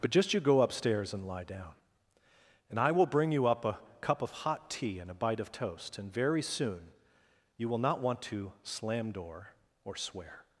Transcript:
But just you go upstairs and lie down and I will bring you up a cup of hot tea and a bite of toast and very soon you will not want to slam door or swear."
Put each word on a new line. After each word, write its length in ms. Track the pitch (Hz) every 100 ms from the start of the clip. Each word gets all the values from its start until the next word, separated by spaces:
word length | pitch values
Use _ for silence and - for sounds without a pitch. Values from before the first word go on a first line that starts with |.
But 100 | -
just 220 | 170 190
you 60 | 208
go 220 | 143 135
upstairs 520 | 117 - 120 107 98
and 120 | 98
lie 180 | 95 92
down 300 | 90 95 90 - _ _ _ _ _ _ _ _ _
and 100 | 107
I 120 | 135
will 140 | 170
bring 260 | 175 147 160
you 140 | 147
up 200 | 120 117
a 140 | 110 101 - -
cup 220 | - 147
of 100 | 120
hot 380 | - 156 156 -
tea 300 | - 113 92
and 120 | 87
a 20 |
bite 260 | 90 113 110
of 120 | 104
toast 460 | - 113 85 - -
and 140 | 98
very 300 | 110 135 160
soon 500 | 151 - 131 90 82 - _ _ _ _ _ -
you 120 | 117
will 80 | 117
not 220 | 131 165
want 220 | 127 120
to 300 | - 104 98 -
slam 480 | - - 110 117 113
door 420 | 95 85 82 101 _ _ _
or 100 | 98
swear." 500 | 92 - 95 82 - _ _